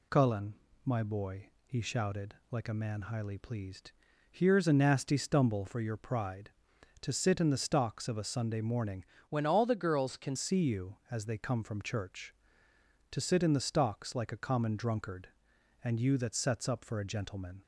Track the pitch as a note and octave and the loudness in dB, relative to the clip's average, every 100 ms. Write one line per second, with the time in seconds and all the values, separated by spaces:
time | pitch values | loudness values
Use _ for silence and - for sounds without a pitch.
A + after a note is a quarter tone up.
0 | _ D3+ C3 G#2+ G2+ G#2+ _ _ - A#2+ | _ 4 4 2 -6 -10 _ _ -2 0
1 | G#2+ G#2+ F#2+ F#2+ - _ _ B2 G#2 B2+ | 0 -2 -4 -8 -14 _ _ -4 -2 -2
2 | G#2 G2+ G2+ - _ A#2 A2+ A2 A2 G#2 | -2 -4 -10 -14 _ -6 -4 -4 -4 -6
3 | F#2+ A2+ G#2 G2 - A2+ F#2+ F#2+ - _ | -6 -6 -6 -8 -8 -8 -8 -12 -20 _
4 | _ _ _ - F3+ G3 E3 C#3+ C#3+ C#3 | _ _ _ 2 6 6 6 6 6 4
5 | - C#3+ - D3+ B2 G#2 F#2+ A#2+ A2 G#2+ | 2 -2 4 4 4 2 -4 -4 -4 -6
6 | - B2 G2 F#2+ G#2+ _ _ _ - - | -4 -4 -4 -8 -16 _ _ _ -20 -10
7 | - B2+ F#3 F3+ E3 C3+ - D#3 A2+ - | -6 0 2 4 2 2 2 2 2 -2
8 | - A2 G2+ C3 A2+ A2 A2 A#2+ G#2+ F#2+ | -6 -6 -4 -2 -2 0 0 0 -2 -6
9 | - - _ D3+ D3+ F#3 A#3 A3+ E3+ D3 | -12 -20 _ -2 2 4 4 2 2 2
10 | C3 - - C3 - F#3+ D3+ G2+ F#2 G2+ | 0 -4 -6 -6 0 2 2 0 -6 -12
11 | _ A#2 G#2+ A2 - A#2+ G#2 G#2 - A#2+ | _ -6 -4 -6 -2 -4 -2 -6 -4 -6
12 | F#2 - - _ _ _ _ _ _ _ | -6 -12 -18 _ _ _ _ _ _ _
13 | _ C#3+ - F3+ E3+ C#3 - E3 B2 G2+ | _ -8 0 2 4 2 2 2 2 0
14 | - B2+ A2 A#2 - B2+ A2+ G#2+ A#2+ A2 | -6 -6 -4 -6 -2 0 2 0 -2 -2
15 | - F#2 - _ _ _ _ _ B2 A2+ | -4 -12 -14 _ _ _ _ _ -2 0
16 | C3 C#3 A#2+ - C#3 A2+ - A#2 - A2 | 2 2 0 -2 -2 -2 -2 -4 -4 -6
17 | G2 G#2+ G2 G2+ F2+ F#2+ | -4 -4 -4 -8 -10 -12